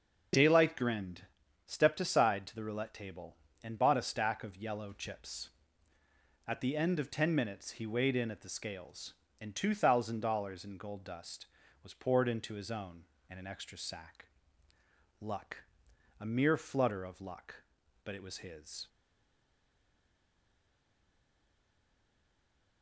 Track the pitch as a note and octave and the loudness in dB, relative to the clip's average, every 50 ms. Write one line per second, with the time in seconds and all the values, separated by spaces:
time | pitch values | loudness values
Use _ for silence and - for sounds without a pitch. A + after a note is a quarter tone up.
0 | _ _ _ _ _ _ - C3+ C#3+ D#3 D#3+ E3 E3 D#3+ - - B2+ A#2+ A#2 G#2+ | _ _ _ _ _ _ 6 6 8 10 10 8 8 6 2 0 0 0 2 0
1 | F#2+ F#2 F2 - - - _ _ _ _ _ _ _ - - - D#3 D3+ - - | -4 -6 -8 -12 -16 -20 _ _ _ _ _ _ _ -14 2 4 4 4 4 2
2 | - - - D3 B2 A2 G2+ G2+ G2+ - - A#2 A2 G#2+ G#2 G#2+ G#2+ - - - | -4 2 6 6 6 6 4 0 -4 -8 -8 -6 -6 -4 -4 -4 -6 -6 -8 -12
3 | G#2 F#2+ F2 F2 E2+ E2+ - _ - _ _ _ - A2+ A2+ G#2 B2+ C#3 C#3+ B2+ | -12 -10 -10 -10 -12 -14 -16 _ -20 _ _ _ -10 -10 0 4 4 6 6 4
4 | A2 - - A#2+ A2 A2 A2 - - G#2+ F#2 F#2+ G#2 A2 G#2+ G#2 G#2+ G2+ F#2+ - | 0 -2 -2 0 0 0 0 -2 -8 -12 -10 -8 -6 -6 -6 -6 -6 -10 -10 -10
5 | - - - - - - - - - - _ _ _ _ _ _ _ _ _ _ | -10 -10 -10 -12 -12 -12 -12 -12 -12 -14 _ _ _ _ _ _ _ _ _ _
6 | _ _ _ _ _ _ _ _ _ - A#2 - - B2+ C#3+ D3+ D#3+ F3+ F3+ D#3 | _ _ _ _ _ _ _ _ _ -6 -4 -2 -2 -2 0 2 0 2 0 0
7 | C3+ - - - D3+ E3+ E3 C#3+ A#2+ G#2 G2+ - - - - - A2+ G#2+ A2 A#2+ | -2 -4 0 0 2 2 2 2 0 0 -4 -10 -12 -14 -8 -8 -6 -2 0 2
8 | B2+ C3+ B2 B2 A#2+ A2+ G#2+ - - - - - - G#2+ G2+ F#2 D#2+ C#2+ - - | 2 2 2 2 0 -2 -4 -8 -10 -12 -10 -8 -8 -8 -8 -8 -10 -14 -14 -14
9 | - - - _ _ _ _ _ A2 G#2+ G2+ - - G#3 G#3+ G#3 - C#3+ B2 B2 | -14 -14 -14 _ _ _ _ _ -12 -10 -6 0 0 0 2 4 6 6 6 6
10 | A2+ A2 A#2 A2 A2+ A2+ A2 G#2+ G2+ G2 F#2+ F2+ - G2+ G2 F2+ - G#2 G#2 G2 | 4 0 -4 -2 0 0 0 0 -2 -4 -8 -10 -10 -12 -12 -10 -10 -10 -10 -10
11 | F#2+ G2 F2+ E2+ - - - - - _ _ _ _ - _ _ - - - _ | -10 -10 -12 -10 -12 -14 -14 -14 -16 _ _ _ _ -20 _ _ -20 -20 -18 _
12 | - C3 B2+ B2+ B2+ B2 A#2 A2+ - - A2 G#2 G2 G#2 A#2 G#2+ G2 F2+ E2+ E2+ | 2 4 6 6 6 4 0 -2 -4 -6 -8 -8 -6 -6 -6 -6 -6 -8 -12 -18
13 | E2 _ _ _ _ _ F#2 F#2 F#2 F#2+ G2 - - - G2+ F2+ - - - E2+ | -20 _ _ _ _ _ -14 -12 -10 -10 -10 -10 -12 -14 -12 -10 -10 -10 -10 -10
14 | D#2+ D#2+ _ - - _ _ _ _ _ _ _ _ _ _ _ _ _ _ _ | -14 -16 _ -20 -20 _ _ _ _ _ _ _ _ _ _ _ _ _ _ _
15 | _ _ _ _ G#2 G#2+ G#2 F#2+ - _ - - - _ _ _ _ - - _ | _ _ _ _ -6 -6 -6 -6 -6 _ -16 -16 -16 _ _ _ _ -20 -20 _
16 | _ _ _ - G#2+ A2 A2+ B2 C#3 D3+ D#3+ D3 - - - C3+ B2+ A#2+ G#2+ F#2+ | _ _ _ -10 -6 -2 2 4 6 6 4 2 0 -4 2 4 4 4 2 -2
17 | F#2 F#2 F2+ - G2 F#2 F2+ - - - - - _ _ _ _ _ _ _ _ | -6 -8 -10 -10 -10 -10 -10 -10 -14 -18 -20 -20 _ _ _ _ _ _ _ _
18 | _ G#2+ G2 G2 F#2+ F#2+ - - - F#2 E2 D#2 D2+ - - - - _ _ _ | _ -10 -10 -8 -10 -12 -12 -10 -12 -12 -12 -14 -14 -14 -12 -12 -12 _ _ _
19 | _ _ _ _ _ _ _ _ _ _ _ _ _ _ _ _ _ _ _ _ | _ _ _ _ _ _ _ _ _ _ _ _ _ _ _ _ _ _ _ _
20 | _ _ _ _ _ _ _ _ _ _ _ _ _ _ _ _ _ _ _ _ | _ _ _ _ _ _ _ _ _ _ _ _ _ _ _ _ _ _ _ _
21 | _ _ _ _ _ _ _ _ _ _ _ _ _ _ _ _ _ _ _ _ | _ _ _ _ _ _ _ _ _ _ _ _ _ _ _ _ _ _ _ _
22 | _ _ _ _ _ _ _ _ _ _ _ _ _ _ _ _ | _ _ _ _ _ _ _ _ _ _ _ _ _ _ _ _